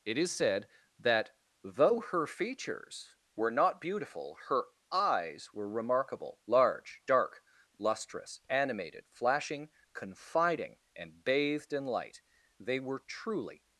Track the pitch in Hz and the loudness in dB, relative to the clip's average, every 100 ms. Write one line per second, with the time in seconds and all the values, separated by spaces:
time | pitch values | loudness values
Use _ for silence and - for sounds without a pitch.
0 | 107 117 175 - 135 98 113 _ _ _ | -4 -2 -2 0 2 2 -4 _ _ _
1 | 120 113 107 _ _ _ 98 95 165 233 | 2 4 2 _ _ _ -12 4 4 4
2 | - 175 147 - 202 262 - 92 - - | 0 -2 -2 -4 -6 -4 -8 -8 -10 -16
3 | - _ _ - 110 120 175 - 160 202 | -16 _ _ -2 0 4 2 0 -6 -6
4 | - 80 71 - - 131 - _ _ 180 | -6 -10 -12 -12 0 0 0 _ _ 0
5 | 196 110 82 73 - 104 101 113 117 127 | 2 2 0 -8 -12 -8 -4 -4 2 2
6 | 135 110 71 - - 123 120 - - - | 0 -6 -10 -12 2 6 6 4 -10 -14
7 | - 127 98 - _ _ _ _ 104 110 | 2 4 4 -6 _ _ _ _ -2 -2
8 | - - - - - 131 139 110 82 - | -6 -12 -14 -18 -2 0 0 -2 -8 -12
9 | _ - 120 143 - 143 151 _ _ - | _ -2 2 2 -2 -8 -10 _ _ -12
10 | 95 - - 165 170 151 82 - _ - | -12 -12 -2 2 2 2 -4 -12 _ -16
11 | 85 82 131 139 147 147 - 143 180 104 | -16 -6 0 2 2 -2 -4 -6 -2 -4
12 | 55 - _ _ _ _ 101 131 131 135 | -4 -16 _ _ _ _ -4 -4 -4 -8
13 | - - 226 202 90 73 _ | -10 -10 -6 -4 -6 -12 _